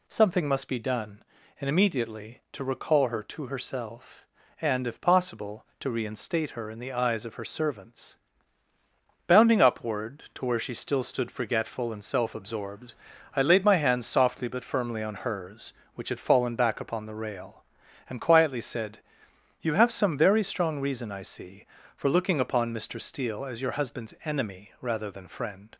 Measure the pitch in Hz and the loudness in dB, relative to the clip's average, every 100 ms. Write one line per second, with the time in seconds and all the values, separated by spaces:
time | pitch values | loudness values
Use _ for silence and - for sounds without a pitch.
0 | _ - 208 180 147 135 - 127 120 123 | _ 4 4 4 0 -2 0 -4 0 -2
1 | 107 104 _ _ _ _ 139 156 202 143 | -4 -12 _ _ _ _ -2 2 2 2
2 | 117 110 107 127 _ - 131 127 - 151 | -4 -6 -12 -16 _ -6 -4 -4 2 4
3 | 127 113 - - 127 127 - 131 113 117 | 4 -2 -6 -10 -6 -6 -6 -6 -8 -12
4 | - - _ _ _ _ 156 127 123 - | -18 -20 _ _ _ _ -2 0 -2 0
5 | - 185 180 110 104 107 _ _ 139 117 | 4 4 4 -8 -8 -10 _ _ -4 -2
6 | 107 110 - - 117 - 107 113 123 123 | -4 -6 -2 -2 -2 -6 -8 -8 -6 0
7 | 123 113 113 - 113 - 156 110 95 - | 0 0 -4 -8 -8 -2 -2 -2 -14 -18
8 | - - _ _ _ _ _ _ _ _ | -20 -20 _ _ _ _ _ _ _ _
9 | _ _ - 185 233 220 131 - 117 104 | _ _ 6 8 8 8 6 6 -4 -4
10 | 113 143 - - 127 117 - 117 - 139 | -4 -10 -18 -6 -2 0 -2 -6 -2 -2
11 | 120 - 120 - 117 113 110 - 120 107 | -2 -4 -4 -4 0 0 -2 -4 -6 -4
12 | - 131 113 - 101 110 101 101 120 - | -2 0 0 -4 -6 -6 -6 -10 -16 -20
13 | - - - - 139 185 196 180 143 123 | -20 -20 -6 -2 4 4 4 4 2 0
14 | 117 - 127 - 123 127 - 135 120 110 | 0 2 2 2 -6 -6 -4 -4 -2 -4
15 | 107 101 123 101 92 110 - _ _ - | -6 -4 -4 -6 -8 -12 -14 _ _ -12
16 | 117 123 - 131 123 117 120 - 120 113 | -8 -6 4 4 4 2 0 0 -6 -6
17 | 107 110 110 98 95 - _ _ _ - | -6 -8 -6 -8 -12 -18 _ _ _ -20
18 | - 123 - 160 160 127 - 120 107 104 | -12 -6 6 6 6 -2 -4 -4 -6 -8
19 | _ _ _ _ _ _ 160 156 233 - | _ _ _ _ _ _ 0 4 4 4
20 | 196 139 170 214 202 - 165 151 139 123 | 0 4 4 4 0 0 0 0 -2 -2
21 | 113 98 98 - 92 98 - - - _ | -4 -6 -6 -8 -12 -14 -20 -20 -20 _
22 | 143 165 180 156 127 127 117 117 - 117 | 2 2 2 0 2 2 0 -4 -6 -6
23 | - - 123 107 135 117 127 - 135 135 | -6 -4 -4 -4 -6 -4 -4 -2 -4 -4
24 | 110 - 160 147 110 95 104 _ 123 113 | -10 -10 -4 -2 -2 -6 -18 _ -4 -4
25 | 104 95 90 - 113 95 104 | -4 -10 -14 -8 -6 -8 -18